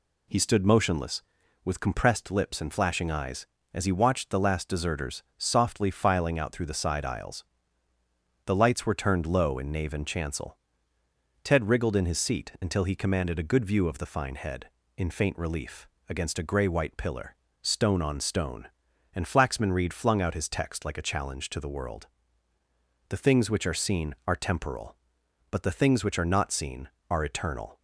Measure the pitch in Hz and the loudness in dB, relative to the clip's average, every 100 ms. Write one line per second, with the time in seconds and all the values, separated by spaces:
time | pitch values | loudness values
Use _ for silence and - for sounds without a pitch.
0 | _ _ _ 98 - 110 95 117 - 78 | _ _ _ -2 2 4 6 6 6 -2
1 | 65 - _ _ _ _ - 92 101 - | -4 -10 _ _ _ _ -6 -2 -2 4
2 | 123 110 - 98 - - 78 - 92 - | 2 2 -2 0 0 -4 -4 0 0 0
3 | 85 76 65 65 - _ _ - 95 90 | -2 -2 -4 -10 -14 _ _ -4 -2 4
4 | 120 135 - 98 98 92 - 92 85 73 | 4 2 -2 0 2 0 -2 -2 -2 -2
5 | 65 - _ _ - 120 117 - 101 - | -6 -8 _ _ 0 2 2 0 -2 2
6 | 101 92 82 82 76 - 80 76 80 73 | 2 4 2 -2 -4 -6 -6 -2 -2 -2
7 | 67 58 50 - _ _ _ _ _ _ | -4 -8 -10 -14 _ _ _ _ _ _
8 | _ _ _ _ - 95 117 120 - 101 | _ _ _ _ -2 4 4 4 0 0
9 | 104 90 80 90 80 65 69 76 76 73 | 2 2 2 2 2 0 -4 -4 -4 -4
10 | 73 87 73 - - - _ _ _ _ | -4 -4 -4 -6 -10 -14 _ _ _ _
11 | _ _ _ _ - 143 104 120 113 101 | _ _ _ _ 4 4 6 2 4 2
12 | 87 82 - 110 - - 90 101 95 92 | 2 0 -2 -2 -6 -10 -4 0 0 0
13 | 98 95 87 85 78 131 98 104 87 71 | 0 0 0 -2 2 0 2 2 2 -2
14 | - - 67 65 76 64 - _ _ - | -8 -6 -6 -6 -8 -10 -12 _ _ -6
15 | 90 - 101 - 82 80 60 - - _ | -4 0 0 0 -4 -4 -8 -16 -20 _
16 | - 87 82 - 80 101 98 85 78 - | -8 -4 -2 -4 0 2 2 0 -4 -4
17 | 87 64 - _ _ _ - - 110 92 | -6 -6 -12 _ _ _ -6 2 2 2
18 | 76 73 - 95 71 57 - _ _ _ | 0 -2 -4 -2 -4 -8 -16 _ _ _
19 | _ 95 87 135 131 - 104 92 90 - | _ -8 2 4 4 2 0 2 0 0
20 | 120 104 87 80 - - - - 76 76 | 2 2 0 -2 -6 -6 -6 -6 -8 -6
21 | - 78 69 67 - 82 71 71 64 55 | -6 -4 -6 -8 -8 -8 -6 -6 -8 -10
22 | - _ _ _ _ _ _ _ _ _ | -16 _ _ _ _ _ _ _ _ _
23 | _ 98 143 127 107 104 90 80 - 92 | _ 0 6 6 4 0 0 -2 0 0
24 | 78 67 - 90 - 87 76 60 55 _ | -2 -4 -2 -2 0 -2 -2 -8 -12 _
25 | _ _ _ _ _ 98 95 - 139 123 | _ _ _ _ _ -2 -2 2 4 4
26 | 104 - 85 98 - - 71 64 - _ | 2 0 2 2 2 -4 -6 -10 -14 _
27 | _ 82 73 - 85 62 53 - | _ -2 -2 -4 -4 -4 -10 -14